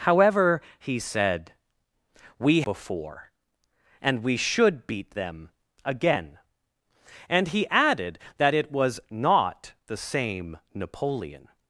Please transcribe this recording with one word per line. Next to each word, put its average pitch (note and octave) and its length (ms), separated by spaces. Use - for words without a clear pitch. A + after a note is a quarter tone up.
However, F3+ 600
he B2+ 180
said, G2 560
we D3+ 220
before F2 720
and B2+ 220
we B2 140
should F#3+ 500
beat G#2 260
them E2 380
again; B2 540
and F3+ 200
he G3 200
added F3 500
that C#3+ 180
it D3+ 180
was C3 280
not A2+ 640
the A2 100
same F#2 640
Napoleon. F#2 760